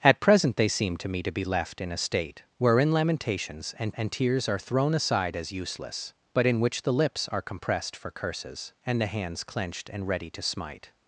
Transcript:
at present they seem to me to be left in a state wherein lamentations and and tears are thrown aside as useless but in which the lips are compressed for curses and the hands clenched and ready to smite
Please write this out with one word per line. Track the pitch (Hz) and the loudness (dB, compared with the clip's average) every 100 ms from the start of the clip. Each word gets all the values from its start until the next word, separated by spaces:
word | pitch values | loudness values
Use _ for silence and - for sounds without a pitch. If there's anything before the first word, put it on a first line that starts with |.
at | 143 - | 8 6
present | - 208 147 | 6 6 6
they | 110 107 | 4 2
seem | - 101 87 | 2 0 -2
to | 95 | -4
me | 92 | -2
to | 90 | -2
be | 87 | -2
left | 92 92 80 - | 0 -2 -2 -6
in | 92 | -6
a | 85 | -4
state | - 98 78 - _ _ | -2 -2 -4 -10 _ _
wherein | 123 117 151 | 4 6 6
lamentations | 160 160 165 - 95 - 78 - - | 4 2 0 -2 -4 -4 -8 -12 -4
and | 110 - | -4 -2
and | 110 | -4
tears | - 123 131 117 | 0 0 2 0
are | 101 | -4
thrown | - 127 143 | 0 0 2
aside | 156 - 107 90 85 | 0 0 0 0 -4
as | 80 | -6
useless | 95 87 - 135 - - _ _ | -6 -6 -8 -10 -10 -12 _ _
but | 131 | 2
in | 123 117 | 4 4
which | 120 - | 2 0
the | - | 0
lips | 127 156 - - | 2 2 0 -4
are | 101 | -4
compressed | - 95 - 92 - | -6 -8 -2 -2 -4
for | - 87 | -10 -12
curses | - 92 - 71 67 - _ | -6 -6 -6 -10 -12 -14 _
and | - 117 | -4 -2
the | 104 | 0
hands | 110 90 87 | -2 -6 -8
clenched | - 120 90 - - | -8 -6 -6 -8 -10
and | 101 95 | -6 -2
ready | 90 82 | -4 -4
to | - | -6
smite | - - 78 - - _ | -6 -6 -8 -12 -20 _